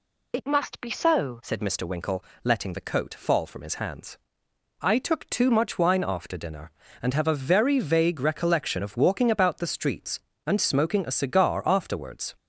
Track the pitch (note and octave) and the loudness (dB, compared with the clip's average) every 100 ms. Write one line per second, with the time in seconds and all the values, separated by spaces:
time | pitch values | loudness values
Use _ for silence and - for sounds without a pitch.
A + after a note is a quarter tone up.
0 | _ _ _ C#4+ - D4 C4+ - A#3+ - | _ _ _ -6 0 0 0 -10 -10 0
1 | E4 D4+ C#3 B2 - G#2+ G#2 - F2 F2+ | 2 4 0 -6 -6 -2 -2 -2 -4 -4
2 | F#2 F#2 - - B2 A#2 G2 F2+ - C#3+ | -2 -4 -6 -6 0 0 0 -6 -2 -4
3 | D2 - - A#2 D#2+ - D2+ - G2 C#2+ | -4 -6 0 0 0 -10 -10 -6 -6 -8
4 | - - _ _ _ _ _ _ D#3+ A#3+ | -14 -20 _ _ _ _ _ _ 0 0
5 | - D#4+ - - B3+ A3+ A3+ - F3 F#3+ | 0 -2 -2 0 4 4 2 0 2 2
6 | F#2+ F2+ - F2 E2 D#2 D#2 _ - - | 0 -4 -6 -8 -8 -8 -12 _ -20 -4
7 | B2 C#3 D3+ D3 C3+ F#3+ B3+ C#4 D#3 E3 | 0 2 0 0 2 2 4 0 2 2
8 | E3+ D#3 C#3 - E3+ E3 - F2+ G2 - | 2 2 -2 0 0 0 -2 -4 -4 2
9 | D#3 G3 A#3+ G#3+ F#3 - E3 - D3 F#2 | 2 4 2 4 2 0 -6 -2 -4 -4
10 | - - _ _ - G3+ - C#3 D#3+ G3+ | -8 -12 _ _ -2 0 2 2 2 0
11 | E3 - C3 F#3 D3 F2 - F#3+ - E2+ | -2 -4 0 2 2 2 2 0 0 -6
12 | C2+ A#1 - - | -6 -10 -12 -12